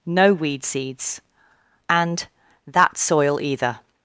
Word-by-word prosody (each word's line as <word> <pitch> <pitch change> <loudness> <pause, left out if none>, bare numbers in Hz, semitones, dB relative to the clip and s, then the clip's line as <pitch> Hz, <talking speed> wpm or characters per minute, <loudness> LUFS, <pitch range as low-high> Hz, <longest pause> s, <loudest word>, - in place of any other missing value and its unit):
No 185 +3 +5
weed 150 -7 -4
seeds 130 -1 -5 0.7
and 170 0 +1 0.4
that 180 +6 +4
soil, 145 -3 +2
either." 125 -5 -3
145 Hz, 105 wpm, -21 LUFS, 135-170 Hz, 0.7 s, No